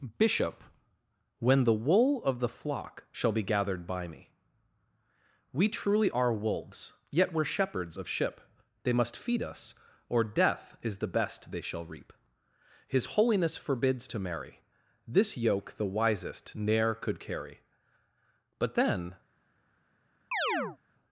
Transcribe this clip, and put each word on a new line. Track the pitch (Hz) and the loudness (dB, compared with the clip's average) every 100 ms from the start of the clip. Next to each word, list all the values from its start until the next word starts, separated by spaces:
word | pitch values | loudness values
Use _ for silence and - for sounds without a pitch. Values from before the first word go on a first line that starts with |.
| 127 - | -14 0
BISHOP. | 214 - 85 - - _ _ _ _ _ _ _ | 2 2 -2 -4 -20 _ _ _ _ _ _ _
When | 117 135 | 4 4
the | 120 | 4
wool | 110 120 196 262 285 | 4 4 4 4 2
of | 139 123 | 0 0
the | 120 | -4
flock | - 147 127 82 - _ | -4 -4 -4 -6 -16 _
shall | - 117 | -2 0
be | 107 | 0
gathered | 101 104 98 92 | 0 0 0 -4
by | 87 92 87 | -4 -6 -6
me. | 69 - _ _ _ _ _ _ _ _ _ _ _ _ | -10 -20 _ _ _ _ _ _ _ _ _ _ _ _
We | 131 214 | 0 0
truly | - 202 208 214 | 0 0 2 2
are | 123 123 | 2 2
wolves, | 110 107 90 82 - - - _ | 2 0 -2 -4 -10 -10 -12 _
yet | 143 185 | 0 0
we're | 160 | 0
shepherds | 151 - 190 95 85 90 | -2 -2 -2 -2 -4 -6
of | 92 | -6
ship, | - 135 - - _ _ _ | -2 -2 -4 -20 _ _ _
They | - | 0
must | 120 117 - | 2 0 -4
feed | - 240 | -4 -2
us, | 80 - - - - _ _ | -4 -6 -10 -10 -20 _ _
or | 120 | 0
death | 110 107 180 87 - - | 2 2 2 2 -10 -6
is | 113 101 | -6 -4
the | 101 | -2
best | 113 104 - - | 0 0 -4 -8
they | 90 | -8
shall | - 85 | -6 -8
reap. | 82 78 - _ _ _ _ _ _ - _ | -8 -14 -16 _ _ _ _ _ _ -20 _
His | 131 - | -2 0
Holiness | - 240 202 165 - | 2 4 4 2 -2
forbids | - 127 131 131 - | -2 0 2 0 -4
to | 110 | -4
marry; | 92 82 69 - _ _ _ _ - | -4 -6 -8 -16 _ _ _ _ 0
This | 139 220 127 | 2 2 0
yoke | 113 101 - | 2 2 -2
the | - 101 | -4 -2
wisest | 101 113 101 87 - - | 2 2 2 -4 -8 -10
ne'er | 107 104 110 113 | -4 0 2 2
could | 110 - 90 | 0 -4 -6
carry | - 85 73 73 _ _ _ _ _ _ _ _ _ _ | -6 -6 -6 -14 _ _ _ _ _ _ _ _ _ _
But | 120 | -2
then! | - - 98 87 92 _ _ _ _ _ _ _ _ _ _ _ 855 605 784 440 302 _ _ _ | 2 2 0 -4 -10 _ _ _ _ _ _ _ _ _ _ _ -2 0 0 -4 -8 _ _ _